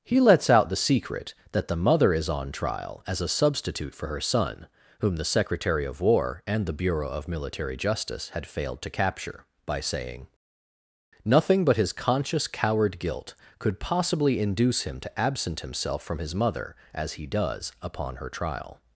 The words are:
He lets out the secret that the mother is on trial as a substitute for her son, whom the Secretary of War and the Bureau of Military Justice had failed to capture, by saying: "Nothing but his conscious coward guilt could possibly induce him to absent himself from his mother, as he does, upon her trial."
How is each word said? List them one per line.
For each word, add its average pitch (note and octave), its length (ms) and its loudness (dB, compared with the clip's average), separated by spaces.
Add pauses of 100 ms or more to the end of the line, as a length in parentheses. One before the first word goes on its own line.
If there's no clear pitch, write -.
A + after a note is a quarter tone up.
He B3 160 2
lets A3+ 300 8
out A2+ 200 8
the F#2 60 0
secret - 580 0 (180)
that - 160 0
the F2 80 0
mother A2 380 4
is D#2+ 160 0
on C#2 220 -2
trial G1+ 540 -6
as F#2 160 -4
a E2+ 60 -2
substitute E2 680 0
for - 140 -8
her D2 140 -4
son, E2+ 460 -2 (320)
whom G2 160 2
the D#2 100 -4
Secretary E2+ 600 0
of C2 160 -6
War F2 460 2
and G#2 180 0
the E2 80 -2
Bureau D#2 360 -2
of C#2+ 180 -6
Military C#2+ 500 -6
Justice - 520 -4
had D#2+ 180 -8
failed C2+ 340 -6
to - 80 -8
capture, - 560 -2 (220)
by D2 120 -2
saying: B1+ 460 -6 (1000)
"Nothing D#3+ 420 6
but C3 120 6
his G#2+ 160 2
conscious C#3 540 0
coward G#2+ 500 0
guilt E2+ 380 -6 (240)
could - 200 0
possibly D3 600 0
induce G#2+ 420 2
him C2 200 -6
to - 180 -8
absent A2 400 -2
himself C2+ 420 -6
from E2 160 -6
his D2+ 160 -6
mother, F#2 420 -2 (200)
as D#2 180 -4
he D2+ 140 -10
does, C#2 520 -4
upon C2+ 360 -6
her C2 140 -10
trial." - 520 -6 (200)